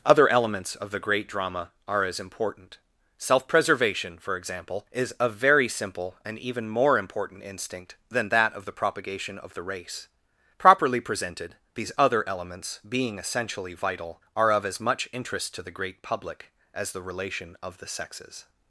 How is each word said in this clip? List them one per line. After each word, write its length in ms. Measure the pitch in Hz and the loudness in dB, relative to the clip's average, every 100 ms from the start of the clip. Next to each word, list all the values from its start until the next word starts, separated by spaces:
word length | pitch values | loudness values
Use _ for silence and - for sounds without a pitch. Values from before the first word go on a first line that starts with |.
Other 240 | 135 151 139 | 8 8 8
elements 460 | 123 113 101 90 | 6 2 -4 -6
of 140 | - 104 | -8 -6
the 100 | 101 | -4
great 280 | 107 104 104 | 0 0 0
drama 440 | 104 92 90 87 _ - | -4 -4 -4 -8 _ -4
are 160 | 101 | -2
as 160 | 92 87 | 0 -4
important 600 | 92 - 107 - 92 - _ _ _ _ | -12 -4 -4 -4 -20 -20 _ _ _ _
self 300 | - 131 - | 4 4 6
preservation, 680 | 165 156 139 117 92 92 85 | 4 6 4 4 0 -8 -10
for 180 | - | -6
example, 520 | 92 92 92 85 95 _ | -6 -6 -10 -6 -8 _
is 220 | 123 127 - | -4 -4 0
a 100 | 123 | -2
very 380 | 104 131 147 120 | 2 4 4 4
simple 480 | - 101 90 92 - | -2 -6 -4 -8 -8
and 140 | 107 110 | -12 -8
even 300 | 123 120 110 | -6 -6 -4
more 280 | 110 143 120 | 2 4 4
important 460 | 95 107 95 95 | 0 -6 -6 -8
instinct 540 | 98 95 - 90 90 - _ | -14 -12 -10 -12 -14 -20 _
than 200 | 120 104 | -4 2
that 240 | 113 110 | 2 2
of 120 | - | 0
the 60 | 98 | -12
propagation 640 | - 104 101 95 98 - 98 | -2 -4 -2 -8 -8 -8 -12
of 160 | 92 | -12
the 80 | - | -10
race. 460 | 87 95 87 - - _ _ _ _ _ | -8 -8 -8 -14 -16 _ _ _ _ _
Properly 440 | 185 190 143 123 | 8 8 4 0
presented, 540 | - 104 90 85 87 - _ | -2 -4 -4 -8 -14 -16 _
these 160 | - 110 - | -8 -6 2
other 280 | 139 117 - | 4 4 0
elements, 520 | 95 87 90 95 - 107 | -4 -6 -10 -12 -14 -4
being 320 | 127 127 101 | -2 -2 -4
essentially 560 | - 123 113 - 92 | -4 -4 -4 -6 -10
vital, 440 | 85 95 90 85 - _ | -4 -4 -4 -8 -12 _
are 160 | 107 110 | 2 4
of 140 | 107 | 4
as 140 | 98 92 | 2 -2
much 280 | 113 131 - | -2 -2 -4
interest 400 | 127 117 98 - | -8 -6 -6 -6
to 100 | - | -8
the 80 | 92 | -12
great 300 | 87 95 92 | -8 -8 -8
public 500 | - 110 92 78 - _ _ | -6 -6 -6 -12 -18 _ _
as 200 | - 101 | -8 -8
the 80 | 95 | -8
relation 540 | 92 92 98 - 87 85 | -8 -6 -6 -8 -12 -12
of 160 | 92 87 | -12 -12
the 100 | - | -12
sexes." 580 | - 80 - - - - _ _ | -10 -10 -12 -16 -20 -20 _ _